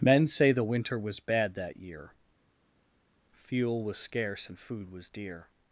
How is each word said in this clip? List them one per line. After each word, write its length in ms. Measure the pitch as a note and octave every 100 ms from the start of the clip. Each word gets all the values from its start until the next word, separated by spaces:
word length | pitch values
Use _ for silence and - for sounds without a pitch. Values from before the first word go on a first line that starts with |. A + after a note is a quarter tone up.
Men 220 | B2+ C#3
say 260 | D#3 - C#3+
the 120 | B2+
winter 340 | A2 A#2+ A#2 A#2+
Was 220 | G#2 G2+
bad 340 | - A2+ G#2
that 240 | F#2+ F2+ -
year; 380 | F#2 D#2 D2 _ _ _ _ _ _ _ _ _ _ _ _ _
Fuel 380 | - B2+ A#2+ A#2
was 140 | G#2+ G2
scarce, 500 | - A#2+ G#2+ G2+ -
And 120 | F#2
food 340 | - A2+ F#2
was 160 | F#2 E2+
dear. 380 | G#2+ G2+ E2+ E2+ _ _